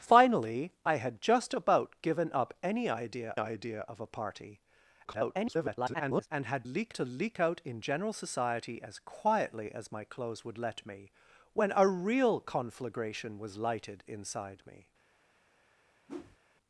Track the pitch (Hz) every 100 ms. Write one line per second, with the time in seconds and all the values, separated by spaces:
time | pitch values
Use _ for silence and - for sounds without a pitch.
0 | - 240 254 202 110 117 170 _ 170 151
1 | 127 117 - 240 - 254 185 165 117 -
2 | 160 160 165 139 117 - 180 220 226 113
3 | 117 123 113 117 113 110 117 107 - 98
4 | 110 - 104 - 104 104 _ _ _ _
5 | - - 120 185 226 165 139 - 127 143
6 | 143 - - 151 120 139 123 147 226 -
7 | 135 123 220 - 170 170 139 117 107 143
8 | 214 202 180 - 120 117 120 117 - -
9 | - - 160 202 147 110 107 117 104 110
10 | 104 - 120 110 117 110 117 104 110 98
11 | 98 _ _ - _ - 202 202 196 185
12 | 190 254 247 156 - 151 117 - 123 120
13 | 110 107 120 104 107 98 117 110 - 98
14 | - 110 98 110 98 98 - 95 92 _
15 | _ _ _ _ _ _ _ _ _ _
16 | _ - - _ _ _